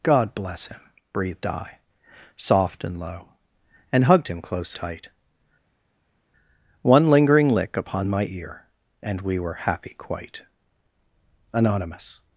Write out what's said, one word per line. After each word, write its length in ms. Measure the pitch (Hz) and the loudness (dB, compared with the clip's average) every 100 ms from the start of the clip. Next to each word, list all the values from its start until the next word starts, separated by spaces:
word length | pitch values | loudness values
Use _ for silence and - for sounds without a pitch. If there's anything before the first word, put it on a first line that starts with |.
"God 300 | 170 143 110 | 4 2 2
bless 340 | - 95 85 - | -6 -8 -4 -4
him," 120 | - _ _ _ | -6 _ _ _
breathed 320 | 98 92 - | -6 -6 -6
I 340 | - 87 - - _ _ _ - - | -8 -8 -12 -18 _ _ _ -20 -20
soft 480 | - - 98 90 - | -6 2 4 2 -4
and 160 | 98 87 | -12 -10
low, 300 | 85 87 - _ _ _ _ _ _ | -12 -12 -18 _ _ _ _ _ _
And 140 | 127 | 2
hugged 220 | 127 180 - | 4 4 2
him 140 | 85 | -12
close 340 | - 90 87 | -8 -4 -2
tight. 360 | - 85 82 - _ _ _ _ _ _ _ _ _ _ _ _ _ _ _ _ _ | -2 -4 -10 -16 _ _ _ _ _ _ _ _ _ _ _ _ _ _ _ _ _
One 260 | 127 135 160 | 6 6 8
lingering 400 | 147 147 147 147 | 6 6 4 4
lick 260 | 107 90 | 2 0
upon 340 | 101 - 95 98 | -6 -6 -4 -2
my 160 | 98 | -2
ear 420 | 98 92 80 - _ _ _ _ | -4 -8 -12 -16 _ _ _ _
And 200 | 107 95 | -8 -6
we 180 | 98 92 | -4 -4
were 280 | 87 82 - | -4 -4 -4
happy 260 | 85 - | -4 -8
quite. 480 | - - 85 - - _ _ _ _ _ _ _ _ _ _ _ | -20 -10 -10 -10 -18 _ _ _ _ _ _ _ _ _ _ _
ANONYMOUS. 680 | 113 113 101 85 82 - - _ | 0 0 0 -6 -12 -16 -18 _